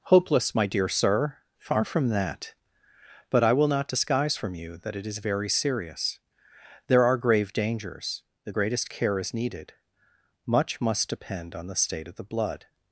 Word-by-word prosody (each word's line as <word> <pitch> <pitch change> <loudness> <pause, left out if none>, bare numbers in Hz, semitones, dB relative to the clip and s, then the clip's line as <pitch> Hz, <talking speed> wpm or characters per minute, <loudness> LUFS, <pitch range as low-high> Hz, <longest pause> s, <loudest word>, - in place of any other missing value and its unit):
Hopeless, 185 0 +6
my 110 -3 +3
dear 95 -1 0
sir! 145 +9 +2 0.2
far 110 +1 0
from 140 -7 0
that. 95 - -3 0.8
But 125 - +4
I 115 +1 +6
will 150 +4 +5
not 140 -1 0
disguise 140 +3 +2
from 90 - -5
you 85 0 -11
that 105 +3 -8
it 100 +1 -7
is 105 0 -5
very 105 -1 -2
serious. 120 - 0 0.7
There 125 -1 +7
are 130 +2 +4
grave 110 -5 +2
dangers. 110 -3 -3 0.2
The - - -8
greatest 115 +4 0
care 100 -1 -1
is 95 - -5
needed. 115 -9 -5 0.7
Much - - +1
must - - +1
depend 85 -3 -7
on 85 +2 -9
the 95 - -9
state 80 -2 +1
of 85 - -15
the - - -10
blood. 110 +2 -4
110 Hz, 170 wpm, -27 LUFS, 95-125 Hz, 0.8 s, There